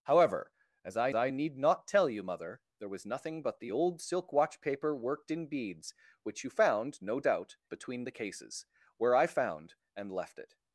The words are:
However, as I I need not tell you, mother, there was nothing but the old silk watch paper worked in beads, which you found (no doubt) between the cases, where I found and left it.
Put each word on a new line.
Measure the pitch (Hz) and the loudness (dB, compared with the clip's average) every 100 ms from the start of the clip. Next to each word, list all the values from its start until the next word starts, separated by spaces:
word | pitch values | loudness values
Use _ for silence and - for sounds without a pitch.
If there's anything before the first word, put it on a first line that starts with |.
However, | - 160 160 92 - _ _ _ | 6 6 6 4 -6 _ _ _
as | 92 104 | -6 -2
I | 127 | 0
I | 113 131 | 2 0
need | 135 156 135 | 0 -4 2
not | 147 185 - | 2 2 2
tell | 202 160 | 4 4
you, | 107 | 0
mother, | 92 85 82 117 _ _ | -4 -6 -8 -12 _ _
there | 101 | -10
was | 95 101 | -10 -6
nothing | 131 160 160 | -8 -6 -4
but | 131 - | -6 -6
the | 117 | -4
old | 113 175 165 | 2 2 0
silk | - 180 180 | -4 -4 0
watch | 147 156 - | 2 2 0
paper | 151 135 151 143 | -4 -2 -2 -2
worked | 117 147 - | -2 -4 -4
in | 160 156 | -6 -4
beads, | 143 107 82 - _ - _ | -6 -6 -8 -16 _ -20 _
which | 107 - | -10 -8
you | 135 | -6
found | - 208 107 127 - | 2 4 4 -2 -8
(no | 95 127 | -6 0
doubt) | 143 85 95 - | 2 0 -2 -16
between | _ - - 123 | _ -12 -8 -8
the | 123 | -8
cases, | - 104 - - - - _ _ _ | -8 -8 -8 -14 -16 -16 _ _ _
where | 117 | 4
I | 123 | 4
found | 170 151 117 78 82 - _ 101 | 4 2 -2 -4 -12 -20 _ -10
and | 101 | -6
left | 92 85 - | -6 -6 -12
it. | - _ _ | -18 _ _